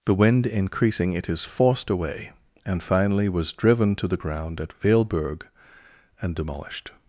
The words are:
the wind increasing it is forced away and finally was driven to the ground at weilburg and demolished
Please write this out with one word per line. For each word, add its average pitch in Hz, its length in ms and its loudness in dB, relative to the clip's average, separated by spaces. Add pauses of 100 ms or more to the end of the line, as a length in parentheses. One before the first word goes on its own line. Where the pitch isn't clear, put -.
the 101 100 4
wind 117 320 4
increasing 98 640 0
it 87 160 -4
is 82 160 -4
forced 127 440 0
away 87 420 -4 (340)
and 90 160 -2
finally 101 480 2
was 87 240 -2
driven 110 440 4
to 104 100 -4
the 90 100 0
ground 80 440 -6
at 80 220 -8
weilburg 95 640 2 (760)
and 87 120 -4
demolished 78 580 -8 (160)